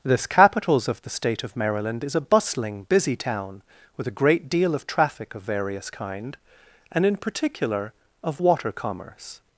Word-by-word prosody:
This 130 Hz, -2 st, +2 dB
capitals 190 Hz, -, +6 dB
of -, -, -4 dB
the -, -, -12 dB
state 115 Hz, -2 st, -2 dB
of -, -, -10 dB
Maryland 110 Hz, +2 st, -3 dB
is 140 Hz, +1 st, -5 dB
a 165 Hz, -, +2 dB
bustling, 125 Hz, -, +1 dB
busy 175 Hz, -9 st, +3 dB
town, 100 Hz, -6 st, -6 dB, 0.4 s
with -, -, -6 dB
a -, -, -3 dB
great 150 Hz, +1 st, +2 dB
deal 175 Hz, +1 st, +2 dB
of 145 Hz, -, -5 dB
traffic 150 Hz, -6 st, 0 dB
of 110 Hz, -, -12 dB
various 100 Hz, -1 st, -5 dB
kind, 100 Hz, +8 st, -9 dB, 0.5 s
and 165 Hz, +3 st, +2 dB
in 200 Hz, 0 st, +3 dB
particular 125 Hz, -, -3 dB, 0.3 s
of 160 Hz, -1 st, -5 dB
water 175 Hz, -3 st, +3 dB
commerce. -, -, -10 dB
135 Hz, 170 wpm, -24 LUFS, 105-170 Hz, 0.5 s, capitals